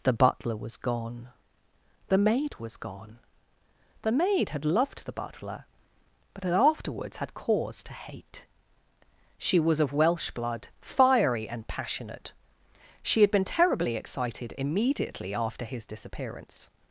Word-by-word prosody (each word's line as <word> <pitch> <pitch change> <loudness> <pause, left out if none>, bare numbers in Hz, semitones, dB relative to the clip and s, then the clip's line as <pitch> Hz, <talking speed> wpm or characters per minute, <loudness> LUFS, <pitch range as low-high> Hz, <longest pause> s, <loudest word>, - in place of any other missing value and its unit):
The 130 - +4
butler 120 -1 +3
was 110 +2 -5
gone. 120 0 -4 0.8
The 190 - +4
maid 230 +9 +2
was 115 -1 -4
gone. 110 +4 -11 0.8
The 220 - 0
maid 360 - +2
had 150 -1 -6
loved 225 - +1
the - - -7
butler, - - -9 0.7
but 195 - -12
had 180 -2 0
afterwards 290 - +2
had - - -7
cause - - 0
to - - -11
hate. - - -11 0.9
She 180 - +3
was 160 -1 +3
of 145 -2 +2
Welsh 160 +3 +3
blood, 120 -1 -5
fiery 245 - +4
and 115 -1 -8
passionate. - - -6 0.7
She 220 - +4
had 205 - +9
been 200 -2 +3
terribly 335 - +3
excited 120 0 -2
immediately 150 - -1
after 115 +1 -3
his 120 -2 -4
disappearance. 110 - -3
140 Hz, 135 wpm, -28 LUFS, -, 0.9 s, had